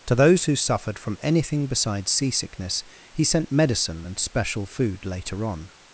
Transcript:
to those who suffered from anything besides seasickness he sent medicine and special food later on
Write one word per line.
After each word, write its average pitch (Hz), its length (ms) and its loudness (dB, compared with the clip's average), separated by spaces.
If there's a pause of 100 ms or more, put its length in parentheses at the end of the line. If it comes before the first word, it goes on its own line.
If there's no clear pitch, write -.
to 123 80 4
those 160 300 6
who 147 100 2
suffered 107 440 -2
from 107 220 -6
anything 147 460 0
besides 104 440 -2
seasickness - 720 -4 (300)
he 160 100 0
sent 156 280 0
medicine 117 560 0
and 92 120 -8
special 107 480 -4
food 98 400 -2
later 95 400 -6
on 90 260 -8 (220)